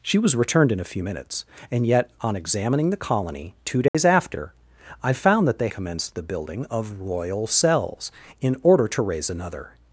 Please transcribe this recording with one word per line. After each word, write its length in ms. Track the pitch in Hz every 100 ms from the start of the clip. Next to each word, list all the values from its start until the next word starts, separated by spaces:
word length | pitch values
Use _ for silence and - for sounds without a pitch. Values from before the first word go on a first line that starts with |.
She 160 | - 202
was 180 | 220
returned 360 | 123 117 160 143
in 80 | 95
a 120 | 87
few 120 | 98
minutes, 440 | 90 82 65 - - - -
and 140 | 120
yet, 240 | 117 123 - _
on 160 | 113 101
examining 540 | 82 101 110 139 160
the 60 | 196
colony, 580 | - 113 87 71 80 _
two 180 | - 123
days 220 | 127 156
after, 480 | 180 180 - - 73 _ _ _ - -
I 100 | 123
found 340 | 127 190 220 160
that 120 | 107
they 100 | 113
commenced 480 | - 92 85 -
the 80 | -
building 440 | 80 90 78 95 143
of 340 | 113 107 101
royal 460 | 95 90 87 98 110
cells, 680 | - 165 160 92 - - - - -
in 160 | 131 131
order 240 | 170 185 110
to 140 | -
raise 280 | 101 80 76
another! 440 | 87 87 73 - - _